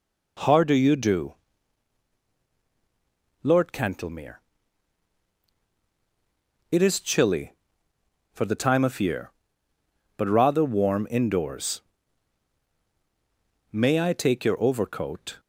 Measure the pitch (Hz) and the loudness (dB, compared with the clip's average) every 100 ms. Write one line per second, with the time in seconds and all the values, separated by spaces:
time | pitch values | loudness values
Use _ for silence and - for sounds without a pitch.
0 | _ _ _ - - 151 156 139 135 147 | _ _ _ -4 4 4 4 2 4 2
1 | 110 92 71 _ _ _ _ _ _ _ | 0 0 -4 _ _ _ _ _ _ _
2 | _ _ _ _ _ _ _ _ _ _ | _ _ _ _ _ _ _ _ _ _
3 | _ _ _ _ 131 175 170 - 104 87 | _ _ _ _ 2 2 2 -4 -6 -4
4 | 85 82 67 - _ _ _ _ _ _ | -10 -12 -16 -20 _ _ _ _ _ _
5 | _ _ _ _ _ _ _ _ _ _ | _ _ _ _ _ _ _ _ _ _
6 | _ _ _ _ _ _ _ 175 190 - | _ _ _ _ _ _ _ 2 2 0
7 | - - 117 82 - _ _ _ _ _ | -2 2 2 0 -6 _ _ _ _ _
8 | _ _ _ - 101 107 135 131 131 - | _ _ _ -8 -4 -2 0 0 0 -2
9 | 92 67 - _ _ _ _ _ _ _ | -4 -4 -10 _ _ _ _ _ _ _
10 | _ - 104 110 135 147 151 104 98 101 | _ -6 0 4 4 2 0 0 0 0
11 | 107 120 117 95 73 65 - - _ _ | -2 -2 0 -2 -4 -8 -10 -10 _ _
12 | _ _ _ _ _ _ _ _ _ _ | _ _ _ _ _ _ _ _ _ _
13 | _ _ _ _ _ _ _ 107 123 160 | _ _ _ _ _ _ _ -2 0 2
14 | 175 170 139 123 117 98 120 120 95 - | -2 0 0 0 0 0 0 0 -6 -6
15 | 71 80 - - | -8 -10 -14 -18